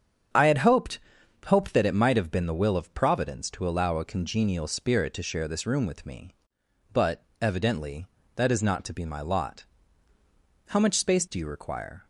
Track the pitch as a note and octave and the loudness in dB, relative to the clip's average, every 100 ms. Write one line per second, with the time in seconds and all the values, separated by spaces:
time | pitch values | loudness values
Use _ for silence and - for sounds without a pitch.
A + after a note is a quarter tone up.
0 | _ _ _ - D3+ C#3 F#3 B3 - - | _ _ _ 4 4 6 4 4 0 -14
1 | _ _ _ _ - G3+ G3 - G2+ F#2+ | _ _ _ _ 2 2 4 2 2 4
2 | A#2+ A#2 E2 F#2+ E2+ E2 G#2 F2+ D#2+ - | 4 2 0 -2 -2 0 0 0 -4 -2
3 | C3+ E3+ D2+ C2 - - F2+ E2+ F2+ D#2+ | 0 0 -2 -6 -12 -6 -2 0 0 -2
4 | - F#2 E2 A2 G#2+ F2 D2+ - - A#2+ | -4 -4 -2 -2 0 -2 -4 -4 0 0
5 | D#2 - F2 E2+ D#2 D#2+ G#2+ C#3+ G#2 - | 0 -6 -6 -4 -4 -4 -4 -2 -2 -6
6 | - A#1+ F#2 _ _ _ _ _ _ B2 | -14 -16 -18 _ _ _ _ _ _ 0
7 | F2 E2+ _ _ A2+ F#2 A2+ F2+ D2 D2 | 2 0 _ _ 0 2 0 -2 -6 -10
8 | F#2 _ _ - B2 A#2 G#2 F2+ - F2 | -14 _ _ -2 0 2 2 0 -4 -8
9 | E2 D2 D2+ F#2+ C#2 - - _ _ _ | -8 -6 -2 -2 -2 -10 -20 _ _ _
10 | _ _ _ _ _ _ _ G#3 G#3+ - | _ _ _ _ _ _ _ 2 2 2
11 | - F#3 F3+ F2+ D#2 D2 - B1+ G1+ E2+ | 2 0 0 -6 -6 -8 -8 -8 -8 -14